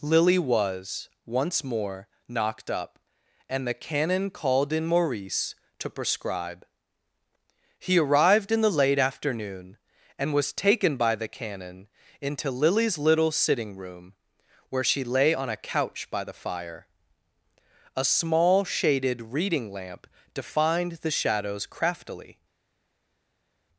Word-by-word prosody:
Lily 165 +4 +5
was, 100 - -1 0.2
once 130 +9 0
more, 105 -6 -5 0.2
knocked 110 -2 -3
up, - - -5 0.5
and 135 -1 -3
the 120 - -1
Canon 165 +9 -1
called 140 -1 0
in 160 +1 0
Maurice 145 - 0 0.2
to - - -6
prescribe. 90 -1 -3 1.1
He 185 -1 +3
arrived 175 +8 +5
in 225 0 +3
the 215 -1 +4
late 140 -4 +3
afternoon 110 -8 -2 0.4
and 140 +2 -2
was 145 0 +1
taken 200 - +3
by 115 -2 +3
the 110 +1 -5
Canon 95 -5 -10 0.3
into 140 0 -3
Lily's 175 - +2
little 160 +2 +4
sitting 115 -9 +1
room, 90 0 -13 0.6
where 130 0 -1
she 135 +1 +2
lay 130 +6 +3
on 135 -3 -4
a 110 - -3
couch - - -3
by - - -3
the - - -11
fire. 85 -2 -8 1.1
A 130 - 0
small, 170 +6 +4
shaded, 130 - 0
reading 150 - -1
lamp 95 -2 -11 0.3
defined 165 +3 0
the 160 -1 -4
shadows 100 -6 -1
craftily. - - -5
135 Hz, 125 wpm, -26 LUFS, 105-160 Hz, 1.1 s, Lily